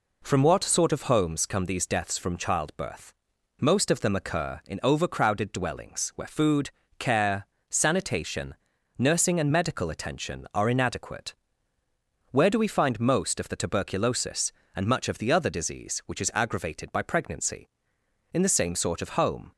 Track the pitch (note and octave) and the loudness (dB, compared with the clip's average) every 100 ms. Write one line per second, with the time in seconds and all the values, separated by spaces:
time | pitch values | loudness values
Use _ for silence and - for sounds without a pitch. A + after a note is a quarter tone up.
0 | _ _ - C#3 C#3+ F#3+ - - E3 D3+ | _ _ 0 4 6 4 4 4 4 2
1 | - A#2 E2+ D#2+ - G#2 F2+ F2+ - F#2+ | 4 4 4 -2 -2 -2 -2 -2 0 -2
2 | F2 - F#2 F2 - F2 D2+ - B1+ - | -2 -6 -4 -4 -2 -2 -2 -8 -10 -10
3 | - _ _ _ _ _ C3 F#3+ - E3 | -20 _ _ _ _ _ 2 4 2 2
4 | A2+ G2 - F2 C#2 C2+ - F#2+ B2 D3+ | 2 0 -2 -4 -4 -8 -10 -2 2 2
5 | E3+ - A2+ G#2+ G#2 - F2 C2 A1 - | 0 2 0 2 -4 -4 -4 -6 -10 -8
6 | - - - - D3+ D3 C3+ _ _ _ | -8 -8 -8 0 2 2 -2 _ _ _
7 | - A2 G#2 G2 - _ _ - D#3 F#3 | 0 2 2 -2 -8 _ _ 2 2 2
8 | - F#2 D#2 - C#2 - _ _ _ - | 0 -4 -4 -6 -8 -12 _ _ _ 0
9 | B2+ E3+ - F3 D3 D#3+ E3+ - E2+ D2+ | 2 4 2 2 4 2 0 -2 -6 -4
10 | D#2+ C2+ - C2 C2 - G#2+ B2+ B2+ - | -8 -8 -10 -10 -4 0 2 2 0 -2
11 | - - - _ _ _ _ _ _ _ | -10 -12 -12 _ _ _ _ _ _ _
12 | _ _ _ B2 F#3 A3 A3 - D3 A2 | _ _ _ 4 4 4 2 2 2 2
13 | A#2 B2 - - - - F2+ - F2 F#2+ | 2 2 2 -4 -6 -4 -2 -2 -2 0
14 | A#2 A#2+ - - - _ _ - G2 B2+ | 0 0 -4 -4 -4 _ _ -4 0 0
15 | - F#2 A2 F3 B2 E2+ D#2+ C2 G#1+ - | -2 -4 0 2 0 -4 -6 -8 -8 -10
16 | - F2+ G2 - A2+ F#2+ E2 D#2 - G2+ | -8 -6 -2 -2 -2 -2 -6 -8 -4 -4
17 | - F3 B2+ E2 - - - _ _ _ | 0 -2 -2 -6 -6 -6 -16 _ _ _
18 | _ _ _ E3 F#3+ - F2 E2+ F2+ E2+ | _ _ _ 0 2 2 0 0 -2 -2
19 | - - C#3 B1+ G1+ | -4 0 0 -2 -12